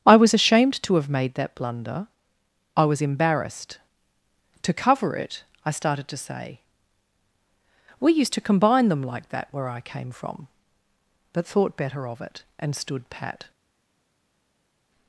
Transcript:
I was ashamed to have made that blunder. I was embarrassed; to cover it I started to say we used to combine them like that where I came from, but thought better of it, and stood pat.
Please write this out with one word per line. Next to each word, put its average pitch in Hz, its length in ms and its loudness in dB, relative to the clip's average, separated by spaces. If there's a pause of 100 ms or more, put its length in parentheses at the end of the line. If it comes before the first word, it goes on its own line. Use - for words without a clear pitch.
I 214 120 10
was 226 180 6
ashamed 233 480 4
to - 140 0
have 143 140 0
made 131 260 -2
that - 180 -6
blunder. 120 540 -8 (680)
I 160 100 6
was 151 180 0
embarrassed; 143 760 -2 (840)
to 175 100 -2
cover 240 420 2
it - 280 -10 (200)
I 156 60 -2
started 147 380 -4
to 147 100 -12
say 123 420 -14 (1400)
we 294 120 4
used 302 220 2
to - 80 -2
combine 214 480 4
them 147 140 0
like 127 260 -10
that - 220 -8
where 135 180 -8
I 120 100 -10
came 127 320 -12
from, - 360 -12 (840)
but 175 120 -2
thought - 320 0
better 135 300 -6
of 117 120 -10
it, - 240 -16 (140)
and 147 180 -6
stood - 360 -8
pat. - 340 -12 (1600)